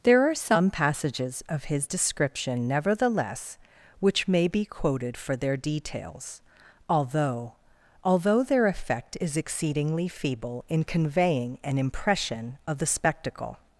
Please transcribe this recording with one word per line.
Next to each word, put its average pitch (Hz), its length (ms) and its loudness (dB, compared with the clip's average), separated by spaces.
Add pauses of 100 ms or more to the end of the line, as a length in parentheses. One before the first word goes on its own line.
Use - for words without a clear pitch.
There 247 240 6
are 320 80 2
some 196 360 2
passages 139 760 -2
of 151 180 -6
his 143 200 -2
description, 131 840 -2
nevertheless, 185 880 0 (420)
which - 300 2
may 175 180 4
be 208 180 0
quoted 127 520 -2
for - 180 -4
their 135 220 -2
details, - 840 -8 (480)
although 135 680 0 (500)
although 190 400 4
their 254 220 4
effect - 520 -2
is 147 180 0
exceedingly 156 680 0
feeble 123 600 -4
in 160 140 2
conveying 151 800 2
an 139 160 0
impression 131 880 -2
of 147 120 -4
the 156 80 -2
spectacle. - 720 -4 (220)